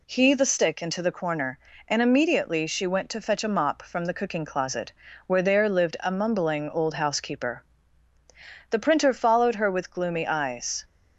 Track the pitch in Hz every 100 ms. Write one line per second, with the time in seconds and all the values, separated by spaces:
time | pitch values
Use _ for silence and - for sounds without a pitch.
0 | - - 254 277 269 - 170 160 170 180
1 | 175 - 175 165 131 135 - - - 220
2 | 240 254 330 240 - 160 156 - 185 190
3 | - 226 - 202 220 190 147 - - 175
4 | 170 170 196 170 151 143 131 123 - _
5 | - - - 185 185 202 214 185 170 -
6 | 185 185 220 208 160 151 147 165 160 156
7 | 151 139 - 147 123 113 _ _ _ _
8 | _ _ _ - - - _ 220 269 311
9 | 285 233 233 226 240 208 208 185 175 -
10 | 175 165 143 156 139 123 - - - _
11 | _